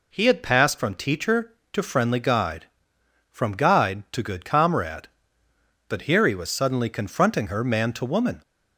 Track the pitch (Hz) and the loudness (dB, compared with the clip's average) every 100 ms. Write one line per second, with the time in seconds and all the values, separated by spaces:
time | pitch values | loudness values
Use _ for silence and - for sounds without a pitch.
0 | _ - 233 247 - 127 135 - 110 92 | _ 0 2 2 2 4 4 2 -4 -4
1 | - 151 - 233 226 _ _ - - 139 | -4 -2 0 0 -2 _ _ -6 -2 0
2 | 120 123 127 120 87 80 - _ _ _ | 0 0 2 0 0 -6 -14 _ _ _
3 | _ _ _ - 113 98 156 190 104 101 | _ _ _ -4 -4 2 4 4 2 -2
4 | - - 110 92 - 147 170 147 82 80 | -8 -8 -6 -8 0 2 2 0 -4 -10
5 | - _ _ _ _ _ _ _ _ 87 | -16 _ _ _ _ _ _ _ _ -8
6 | 131 180 202 95 82 - 135 127 117 - | 0 2 2 -2 -6 -2 -2 0 -2 -4
7 | 101 - 196 202 110 104 127 110 113 117 | -6 2 2 2 -4 -4 0 0 0 -4
8 | 123 185 247 85 _ _ _ | -4 -2 -2 -4 _ _ _